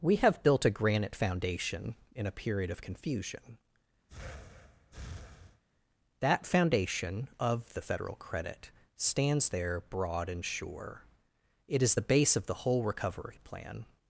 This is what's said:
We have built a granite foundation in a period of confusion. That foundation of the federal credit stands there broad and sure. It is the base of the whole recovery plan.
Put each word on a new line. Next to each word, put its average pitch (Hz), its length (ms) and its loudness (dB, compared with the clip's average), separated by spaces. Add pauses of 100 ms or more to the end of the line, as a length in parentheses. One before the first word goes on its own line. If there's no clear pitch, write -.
We 170 140 6
have 208 260 4
built 143 240 6
a 117 60 8
granite 107 440 2
foundation 92 760 -2 (220)
in 110 100 -4
a 98 60 -2
period 98 400 -2
of - 120 -6
confusion. - 760 -6 (2750)
That 147 260 2
foundation 117 840 2 (100)
of 120 340 -2
the 90 80 -6
federal 95 320 -4
credit - 560 -8 (260)
stands 143 540 0
there 87 400 -2
broad 87 400 -2
and 87 160 -6
sure. - 560 -8 (640)
It 135 160 0
is 123 140 4
the 117 80 2
base 139 340 4
of - 120 -2
the - 180 -6
whole 127 180 2
recovery - 600 -4
plan. 107 400 -12 (240)